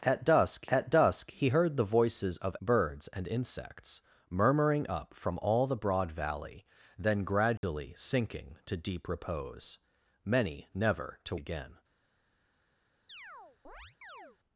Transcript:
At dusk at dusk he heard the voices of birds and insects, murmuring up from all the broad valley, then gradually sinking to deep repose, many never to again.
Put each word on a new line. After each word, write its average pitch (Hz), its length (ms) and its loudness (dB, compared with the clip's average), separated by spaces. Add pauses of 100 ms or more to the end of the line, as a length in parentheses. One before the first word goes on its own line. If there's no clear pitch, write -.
At - 220 2
dusk 139 440 4
at 131 220 2
dusk 139 400 4
he 135 200 0
heard 156 260 4
the 127 80 2
voices 107 540 2
of 98 220 -4
birds 92 480 2
and 92 160 -6
insects, - 760 -6 (280)
murmuring 147 600 4
up 85 240 -4
from 87 260 -4
all 113 260 2
the 135 120 -2
broad 95 340 0
valley, 76 540 -6 (340)
then 101 240 0
gradually 98 720 0
sinking - 720 -4
to - 100 -4
deep 87 320 -4
repose, 73 720 -6 (460)
many 98 500 -2
never 95 500 -2
to - 140 -4
again. 76 400 -8 (2750)